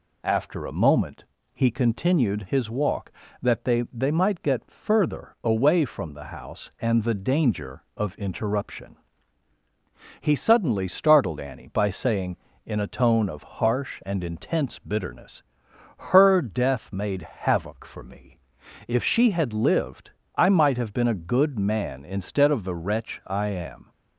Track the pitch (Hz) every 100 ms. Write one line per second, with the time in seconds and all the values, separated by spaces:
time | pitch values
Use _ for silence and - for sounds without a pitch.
0 | _ _ 92 98 - 87 73 78 143 151
1 | 80 73 _ _ _ _ 127 - 120 113
2 | 175 180 107 104 101 135 110 120 143 80
3 | - - - - 123 117 - 120 120 120
4 | 135 160 190 185 147 127 _ _ - 220
5 | 147 85 - _ 117 110 135 175 139 -
6 | 87 73 80 85 - - - _ 117 117
7 | 110 101 98 147 147 92 67 65 _ -
8 | 104 - 101 87 104 104 - - 53 -
9 | _ _ _ _ _ _ _ _ _ _
10 | - - - 147 - 233 175 101 95 -
11 | 151 151 95 73 71 64 64 - 104 -
12 | 127 104 92 90 _ _ - 107 101 -
13 | 120 113 101 76 - - 113 127 135 -
14 | 98 98 87 82 - 165 139 - 80 104
15 | 85 62 - - _ _ _ - - -
16 | - 185 196 190 127 123 123 127 - 95
17 | 104 95 82 - - 107 76 - - -
18 | - - - _ _ _ - - - 180
19 | - - 240 170 135 107 123 175 67 -
20 | - _ _ - 175 185 147 123 113 120
21 | 120 101 85 123 151 123 98 107 82 65
22 | 76 98 - - 143 139 92 87 87 110
23 | - - - 98 104 95 78 60 - _
24 | _